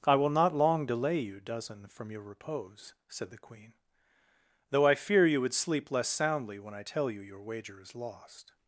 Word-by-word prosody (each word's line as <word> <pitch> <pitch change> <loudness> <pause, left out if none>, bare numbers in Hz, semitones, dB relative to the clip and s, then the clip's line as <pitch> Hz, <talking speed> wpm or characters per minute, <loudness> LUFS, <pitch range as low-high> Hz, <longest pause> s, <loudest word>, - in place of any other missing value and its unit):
"I 140 - +7
will 140 +1 +2
not 160 +3 +3
long 155 +1 +3
delay 140 +8 -1
you, 100 -7 -9
dozen, 110 -1 -10
from 110 +2 -14
your 110 -1 -11
repose," 105 -1 -12
said - - -10
the - - -19
Queen, 115 0 -23 1.0
"though 140 +1 +5
I 145 - +7
fear 195 +2 +5
you 145 -4 +2
would 130 - -2
sleep 155 -5 -1
less 125 -2 -1
soundly 150 -10 -2
when 105 +1 -15
I 100 0 -12
tell 135 +4 -4
you 105 -2 -11
your 100 0 -17
wager 105 -2 -11
is 95 -2 -19
lost." 120 -6 -14
120 Hz, 200 wpm, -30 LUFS, 105-145 Hz, 1.0 s, I